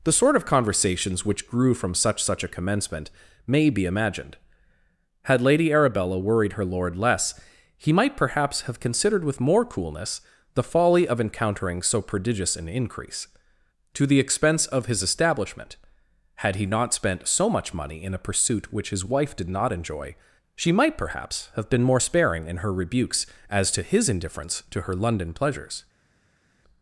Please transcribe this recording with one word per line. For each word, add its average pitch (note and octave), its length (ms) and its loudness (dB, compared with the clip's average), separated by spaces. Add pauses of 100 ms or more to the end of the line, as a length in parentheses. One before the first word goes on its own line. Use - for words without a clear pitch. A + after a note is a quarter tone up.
The D#3+ 80 2
sort C#4 240 6
of F#3+ 120 0
conversations G2 760 0
which G#2 220 0
grew B2 280 4
from F2+ 180 -4
such - 300 0
such - 200 -2
a - 60 -6
commencement F2 600 -4 (340)
may D3+ 240 4
be G2 160 0
imagined. F2+ 520 -2 (880)
Had C3 180 4
Lady D3+ 300 4
Arabella G2+ 460 2
worried G#2 360 2
her G#2 120 -2
lord F2+ 320 -2
less, G#2+ 420 0 (380)
he D3+ 160 0
might B3 240 2
perhaps C#3 440 0
have - 180 -10
considered F#3+ 440 0
with C#3+ 160 -2
more E3+ 240 4
coolness E2+ 580 -6 (340)
the B2 80 2
folly F3 440 4
of A#2+ 140 0
encountering G2 600 -2
so - 180 2
prodigious G2 540 -2
an D#2+ 120 -10
increase - 600 -6 (680)
to C#3 140 2
the C#3 120 6
expense D#3 480 2
of C3 200 -2
his A2 160 0
establishment; B2+ 760 -2 (580)
had G2+ 200 0
he G2+ 100 0
not A2 300 0
spent F#2+ 320 -2
so - 200 2
much E3+ 240 -2
money D#2 320 -8
in F#2+ 120 -4
a - 100 -10
pursuit - 480 0
which G#2+ 160 -4
his F#2 160 -4
wife C#3 300 -2
did F2 140 -6
not G2+ 220 -2
enjoy, D2+ 440 -8 (400)
she - 160 0
might C#4+ 260 2
perhaps - 580 -8
have A2 140 -4
been A#2+ 140 4
more B2+ 180 4
sparing F#2+ 480 0
in F2 100 -6
her G2 160 -4
rebukes F#2 540 -2 (220)
as G2 200 2
to F#2+ 140 -2
his G3+ 260 2
indifference E2 640 -6
to F#2 120 -4
her F#2+ 120 -4
London F#2 380 0
pleasures. - 500 -6 (1000)